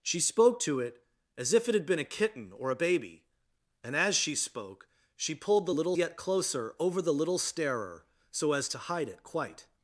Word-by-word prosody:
She 170 - 0
spoke 225 +10 +6
to 145 -4 +1
it 120 0 -7 0.3
as 125 0 0
if 230 +1 +5
it 235 - +3
had 210 - +2
been 185 -3 +1
a 145 - -2
kitten 210 - -3
or 130 0 -3
a - - +2
baby. 170 - -1 0.6
And - - -6
as - - +4
she - - +3
spoke, - - -4 0.3
she 155 - -2
pulled 205 +7 +2
the 185 - 0
little 175 +3 0
yet 175 -1 0
closer 185 -11 -1
over 185 +2 0
the 170 - +2
little 165 +5 0
starer 115 - -2 0.3
so 150 -1 0
as 140 -1 0
to - - -4
hide 175 -1 -4
it - - -16
quite. - - -7
165 Hz, 205 wpm, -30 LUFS, 130-185 Hz, 0.6 s, spoke